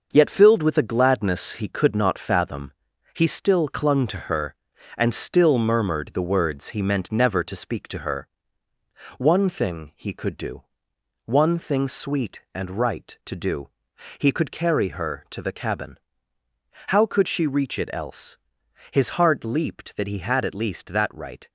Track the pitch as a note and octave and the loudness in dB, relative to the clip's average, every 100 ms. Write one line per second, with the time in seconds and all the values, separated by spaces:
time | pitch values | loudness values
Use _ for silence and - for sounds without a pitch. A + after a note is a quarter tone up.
0 | _ C#3+ D3 - G#3 G#3+ D#3 D3+ A#2 A#2 | _ 4 4 8 8 8 4 0 0 2
1 | B2+ B2+ G2+ F2+ - - G#2+ - G#2 G#2 | 4 4 0 0 -4 -4 -6 0 0 2
2 | G2 - - F#2+ F2+ C#2+ C#2+ _ _ _ | 0 0 0 0 0 -6 -10 _ _ _
3 | _ - E3 - - F#3 D3+ - D3 C#3 | _ 0 0 2 2 2 0 0 0 2
4 | B2 F#2+ - D#2 D2 _ _ _ - - | 0 -4 -4 -4 -4 _ _ _ -18 -2
5 | A#2 - - F3 E3+ B2+ A2+ A#2 G2+ D#2 | 0 0 0 4 4 4 2 0 0 -2
6 | D2+ F#2 F2+ G2 E2 C#2+ - G#2+ G2 G2+ | -4 -6 0 0 0 -2 -6 -4 -2 -2
7 | F2+ A2 B2 F#2 - F#2 - A2+ - F2 | -2 0 2 2 -2 -8 -6 -8 -6 -8
8 | D#2 C#2 - _ _ _ _ _ _ _ | -6 -6 -10 _ _ _ _ _ _ _
9 | - - C3 F3+ G3 - G2+ E2 D2+ _ | -20 0 2 4 2 0 -2 -2 -12 _
10 | G#2 F#2 G2+ D#2+ C#2 C2 _ _ _ _ | -10 -4 -6 -6 -10 -10 _ _ _ _
11 | _ _ - B2+ D#3 E3+ - C3+ C3+ - | _ _ 0 2 2 0 -2 -2 0 -4
12 | - C#3+ A2+ - _ F#2 F#2 G2 A#2+ E2+ | -4 -4 -4 -8 _ -8 -6 -2 -2 -2
13 | - - - F2+ F#2+ D2+ C#2 _ _ _ | -10 -18 -10 -4 -2 -4 -6 _ _ _
14 | - - C#3+ - D3+ - E3+ D3 F#2+ D2+ | -20 0 0 2 -4 -2 0 0 0 -2
15 | E2 C#2+ _ - F#2+ - A2+ F#2 C2+ - | -6 -6 _ -8 -8 -6 -6 -4 -8 -14
16 | _ _ _ _ _ _ _ - - G3 | _ _ _ _ _ _ _ -20 0 2
17 | A3 - F#3 - D#3 C#3 C3+ - E2+ E2 | 2 2 0 0 0 0 -2 -4 -4 -6
18 | D2 - - - _ _ _ _ - C#3 | -8 -8 -10 -10 _ _ _ _ -2 0
19 | B2 - E3+ D3+ A2+ C3+ C#3+ - - - | 0 2 2 2 -2 -2 -2 -6 -12 -6
20 | G2+ G2+ F2+ C3 G#2 F#2 A2 F2+ - F#2+ | -4 -4 0 0 0 -2 -4 -4 -4 -2
21 | - - C#2 B1+ - | -2 -6 -12 -12 -18